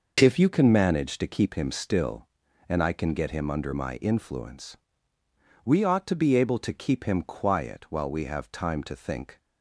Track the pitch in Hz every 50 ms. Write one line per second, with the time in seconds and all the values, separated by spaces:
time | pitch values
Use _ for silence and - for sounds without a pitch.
0 | _ _ _ - 131 131 120 - 180 190 - - 139 120 110 107 95 90 82 73
1 | 69 67 - - - - - - 107 - - 85 76 67 - - - _ 107 90
2 | 76 58 55 57 - _ _ _ _ _ _ _ _ - 87 87 82 85 85 -
3 | 85 82 76 73 80 71 76 78 73 73 73 76 67 69 67 69 67 65 64 -
4 | - 107 113 110 - - 69 64 57 60 65 67 - - - _ _ _ _ _
5 | _ _ _ _ _ _ _ _ _ _ _ _ _ 113 143 190 214 185 180 190
6 | _ - 185 156 160 147 127 123 127 117 127 113 - - - - - - 135 -
7 | - 107 95 90 78 - - - - 101 98 82 65 57 50 - - _ 80 78
8 | 73 69 73 80 76 65 76 73 71 _ - - 90 85 80 76 71 - 71 -
9 | - - 76 62 65 - - _ _ _ _ _